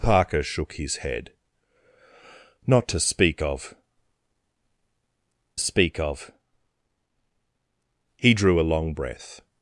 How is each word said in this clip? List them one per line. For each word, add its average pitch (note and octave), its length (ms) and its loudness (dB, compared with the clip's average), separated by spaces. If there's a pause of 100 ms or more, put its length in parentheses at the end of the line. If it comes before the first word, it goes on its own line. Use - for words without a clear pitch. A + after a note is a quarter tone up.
Parker F#2 400 2
shook - 320 -8
his - 320 -8
head. B1 260 -8 (1300)
"Not B2 220 4
to E2+ 120 -4
speak - 440 0
of C#2+ 340 -6 (1800)
speak - 420 0
of." D2 320 -8 (1800)
He B2 180 6
drew F#2+ 240 4
a D#2+ 120 2
long D#2+ 240 0
breath. - 480 -12 (200)